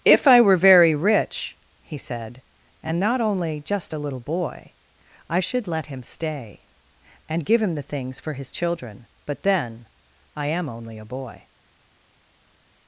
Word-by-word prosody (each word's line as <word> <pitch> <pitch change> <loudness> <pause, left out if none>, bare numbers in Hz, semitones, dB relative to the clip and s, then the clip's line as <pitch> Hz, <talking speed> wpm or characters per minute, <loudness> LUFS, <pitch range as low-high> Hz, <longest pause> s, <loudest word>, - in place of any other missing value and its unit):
"If - - +7
I 250 -3 +10
were 195 -5 +6
very 175 -3 +8
rich," 205 +9 0 0.3
he 150 - -8
said, 120 -1 -7 0.4
"and 165 +1 -2
not 235 +6 +1
only 175 -8 -1
just 195 +2 -3
a 155 - -4
little 140 -4 -5
boy, 165 +7 -5 0.6
I 175 +2 +1
should 240 +4 -2
let 160 -3 -3
him 135 -3 -9
stay, 145 -5 -6 0.7
and 160 -1 -3
give 230 +5 +4
him 190 -6 0
the 145 - -5
things 130 -2 -6
for 155 - -6
his 135 -2 -6
children; 130 -10 -5 0.2
but 145 - -6
then, 120 - 0 0.5
I 145 -1 -3
am 160 0 -2
only 115 -1 -10
a 110 - -12
boy." 125 +1 -10
155 Hz, 160 wpm, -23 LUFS, 130-180 Hz, 0.7 s, I